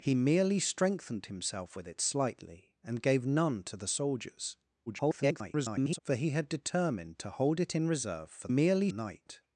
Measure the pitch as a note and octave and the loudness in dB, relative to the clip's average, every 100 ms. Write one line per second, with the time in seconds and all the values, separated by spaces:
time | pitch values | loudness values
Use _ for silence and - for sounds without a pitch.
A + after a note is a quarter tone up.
0 | C#3+ C3 C3 E3+ F#3+ G3 - - F#3 F#3+ | 4 4 6 4 4 2 0 2 2 2
1 | - A2 - F#2+ - G2+ F2+ G2 F2 E2 | -4 -8 -6 -6 -6 -6 -8 -10 -10 -4
2 | - C#3 B2+ - E2+ E2+ _ _ A#2 A#2 | -2 0 0 -2 -16 -16 _ _ -6 0
3 | C3+ C3+ B2 D3 E3 A2 F2+ G2 G2 - | 4 4 4 2 2 0 -6 -8 -4 -2
4 | C#3+ C3 - - - - _ _ - G#2 | 0 -2 -6 -10 -12 -12 _ _ -10 -2
5 | D3 - C#3 - G2 D3+ A#2+ G#2+ C#3 F3 | -2 2 0 0 -4 -2 -2 0 0 -2
6 | - B2 D#3 C#3+ D3+ D3+ - F3 E3+ G#2+ | -2 0 0 -2 -4 -6 -2 0 0 -2
7 | D#2+ E2+ - - C#3 E3 E3+ E3 D#3+ D#3 | -6 -10 -12 0 2 2 0 0 0 0
8 | A2 E2 D#2 - - B2+ E3 F#3+ G3+ G#2 | -2 -6 -8 -12 0 4 4 4 2 0
9 | G#2+ F2+ - - _ | -6 -8 -18 -20 _